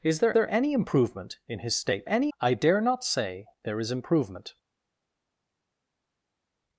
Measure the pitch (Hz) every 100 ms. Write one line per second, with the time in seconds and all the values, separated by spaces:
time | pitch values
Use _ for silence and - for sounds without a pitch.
0 | 165 160 233 226 214 214 294 277 - 139
1 | 117 98 92 - - 104 117 - - 101
2 | - 220 294 - 123 120 147 196 233 254
3 | - - 101 92 104 _ - 107 113 127
4 | - 165 104 92 - _ _ _ _ _
5 | _ _ _ _ _ _ _ _ _ _
6 | _ _ _ _ _ _ _